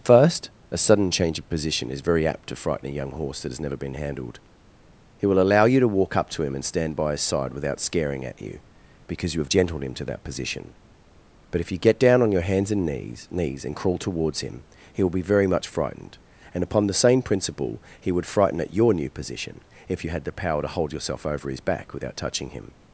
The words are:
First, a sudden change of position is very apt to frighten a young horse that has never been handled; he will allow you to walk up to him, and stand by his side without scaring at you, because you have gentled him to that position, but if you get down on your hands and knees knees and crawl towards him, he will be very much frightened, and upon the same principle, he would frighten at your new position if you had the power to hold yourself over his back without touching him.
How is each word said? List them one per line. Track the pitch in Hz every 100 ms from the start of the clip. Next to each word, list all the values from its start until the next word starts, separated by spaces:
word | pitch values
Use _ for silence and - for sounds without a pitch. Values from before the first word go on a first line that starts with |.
First, | - 120 156 - - - -
a | -
sudden | - 104 95
change | - 85 76
of | -
position | 82 78 - 60
is | 69
very | 67 82 78
apt | - -
to | -
frighten | - 73 69
a | 71
young | 67
horse | 71 73 71
that | 73
has | 64
never | 73 67
been | 69 67
handled; | 73 69 60 - - - - - - - - -
he | 101
will | 95
allow | 92 104 113
you | 135
to | 123
walk | 98 92 92
up | -
to | -
him, | 73
and | 67
stand | 69 87 80 73
by | 78
his | 73
side | - 76 65
without | 65 71 64
scaring | - 87 73 67
at | 64 -
you, | 52 50 - - - - -
because | 90 90
you | 80
have | 71
gentled | 98 87 80
him | 67
to | 62
that | 65 -
position, | - 65 62 - 50 - - - - - - - -
but | 87
if | 85
you | 92
get | - -
down | 123 127
on | 113
your | 95
hands | 90 98 101
and | 104
knees | 82 65 50 57 -
knees | 90 78 67
and | 64 76
crawl | 98 90
towards | - 85 80 69
him, | 60 60 - - -
he | -
will | 95 90
be | 85
very | 101 98
much | 85 -
frightened, | - 69 - - - _ - -
and | -
upon | 87 110 104
the | 95
same | 120 127
principle, | - 95 - 73 64 55 - -
he | -
would | 90 -
frighten | - 98 82
at | 76
your | 87 117
new | 90 67
position | - 71 58 - - - - -
if | 90
you | 82
had | 82
the | 69
power | - 90 76
to | 69
hold | - 76
yourself | 73 - 65
over | 78 73 69
his | 67
back | - 85 -
without | 69 64 -
touching | 73 - 67
him. | 60 50 - -